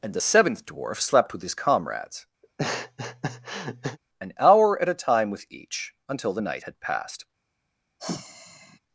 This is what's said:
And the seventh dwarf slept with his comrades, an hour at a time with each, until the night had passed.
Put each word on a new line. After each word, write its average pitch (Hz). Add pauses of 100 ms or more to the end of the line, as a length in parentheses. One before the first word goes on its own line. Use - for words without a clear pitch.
And 101
the 92
seventh 170
dwarf 69
slept -
with 87
his 90
comrades, 78 (2000)
an 92
hour 208
at 180
a 175
time 113
with 98
each, - (140)
until 127
the 107
night 76
had -
passed. - (1700)